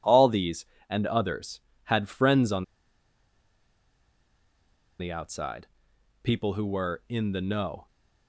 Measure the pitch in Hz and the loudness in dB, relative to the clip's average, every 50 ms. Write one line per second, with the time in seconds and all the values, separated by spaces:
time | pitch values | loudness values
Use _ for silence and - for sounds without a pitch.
0 | - 104 117 127 135 127 110 101 90 82 82 - - _ _ _ _ _ 101 104 | 6 8 8 8 8 6 4 0 0 -2 -4 -8 -12 _ _ _ _ _ -2 -2
1 | 101 - 107 117 101 92 73 - - - - - _ _ _ _ _ - 113 107 | 0 0 0 0 0 0 -4 -6 -8 -14 -18 -18 _ _ _ _ _ -2 -2 -2
2 | 104 - - - 131 135 139 135 123 107 101 95 92 _ _ _ _ _ _ _ | -2 -6 -2 0 2 4 4 4 4 2 0 -4 -4 _ _ _ _ _ _ _
3 | _ _ _ _ _ _ _ _ _ _ _ _ _ _ _ _ _ _ _ _ | _ _ _ _ _ _ _ _ _ _ _ _ _ _ _ _ _ _ _ _
4 | _ _ _ _ _ _ _ _ _ _ _ _ _ _ _ _ _ _ _ - | _ _ _ _ _ _ _ _ _ _ _ _ _ _ _ _ _ _ _ -10
5 | 90 87 85 82 82 - - - 78 65 57 60 - _ _ _ _ _ _ _ | -8 -8 -8 -8 -10 -10 -10 -8 -8 -8 -8 -12 -16 _ _ _ _ _ _ _
6 | _ _ _ _ - - 117 101 - 104 98 104 107 101 98 95 92 87 85 - | _ _ _ _ -2 -2 -2 0 -2 -4 -2 -2 -4 -4 -4 -2 -2 -4 -4 -6
7 | _ _ 120 117 110 104 95 92 92 95 104 104 98 85 - - - _ _ _ | _ _ -4 -4 -2 -2 -2 -4 -4 -2 -2 -2 -4 -6 -8 -12 -18 _ _ _
8 | _ _ _ _ _ | _ _ _ _ _